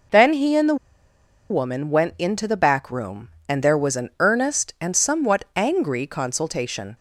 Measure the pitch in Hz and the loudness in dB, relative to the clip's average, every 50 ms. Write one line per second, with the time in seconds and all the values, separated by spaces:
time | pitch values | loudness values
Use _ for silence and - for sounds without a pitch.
0 | _ _ - 208 240 285 320 277 277 294 294 302 302 302 302 269 _ _ _ _ | _ _ 6 6 6 6 4 0 0 2 2 2 2 2 0 -2 _ _ _ _
1 | _ _ _ _ _ _ _ _ _ _ 208 151 131 123 127 135 143 151 147 156 | _ _ _ _ _ _ _ _ _ _ -2 -2 -2 -2 -4 -4 -4 0 2 2
2 | 165 170 - - 170 175 214 208 220 208 220 185 170 147 139 135 - - 123 127 | 2 0 -2 -4 -4 -4 -2 -4 -4 -4 0 2 2 2 2 0 -2 -8 -8 -8
3 | 110 95 101 101 117 - - - _ - 143 139 131 147 156 147 143 139 131 123 | -6 -8 -10 -12 -14 -18 -20 -18 _ -4 -4 2 4 4 4 4 2 -2 -2 -4
4 | 123 - _ _ 175 202 226 240 262 285 294 - - - - _ 170 175 180 - | -6 -8 _ _ 2 2 2 2 -2 -2 -2 -4 -6 -8 -8 _ -8 -4 -2 -2
5 | - - 302 330 294 220 196 196 - _ _ 185 202 269 359 381 - 156 127 120 | 0 0 -2 -2 2 0 0 0 -2 _ _ -2 0 0 0 0 -2 -2 -2 -4
6 | 135 135 - 156 135 123 123 - 156 156 - 147 123 120 - - 101 98 110 _ | -4 -6 -6 -6 -6 -4 -4 -4 -6 -4 -4 -6 -6 -6 -8 -10 -12 -12 -14 _